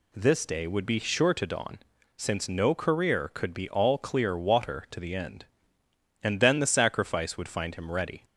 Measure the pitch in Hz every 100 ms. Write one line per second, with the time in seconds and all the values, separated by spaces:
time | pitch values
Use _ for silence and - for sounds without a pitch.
0 | _ 107 113 156 - 82 82 101 98 113
1 | - - 170 175 - 85 - - _ _
2 | _ - - 101 - 92 113 160 - 160
3 | 180 104 73 - 98 85 92 101 113 139
4 | - 135 107 87 90 117 - 69 - -
5 | 85 92 85 - - _ _ _ _ _
6 | _ _ 107 101 120 147 139 - 117 -
7 | 101 85 82 - 87 - 82 82 82 90
8 | 87 - _